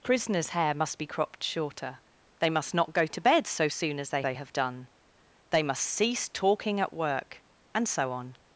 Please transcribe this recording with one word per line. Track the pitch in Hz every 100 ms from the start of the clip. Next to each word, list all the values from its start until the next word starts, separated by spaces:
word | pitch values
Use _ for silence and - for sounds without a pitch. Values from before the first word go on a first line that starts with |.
"Prisoners' | - 247 - 185 156
hair | 175 156
must | 147 156 -
be | 151
cropped | - 151 -
shorter; | - 170 151 - 131 131 _ _ _ _
they | 160
must | 160 -
not | 175 165
go | 165
to | 160 -
bed | 233 320
so | - - 156
soon | - 160 143
as | 143
they | 143
they | 135
have | 131 139
done: | - 131 123 131 _ _ _ _ _ _
they | 160
must | 151 131 -
cease | - 226 240 -
talking | - 196 208 214 202
at | 190
work," | 165 156 135 - - _ _ _
and | 214 233
so | - 135
on. | 127 127 127 _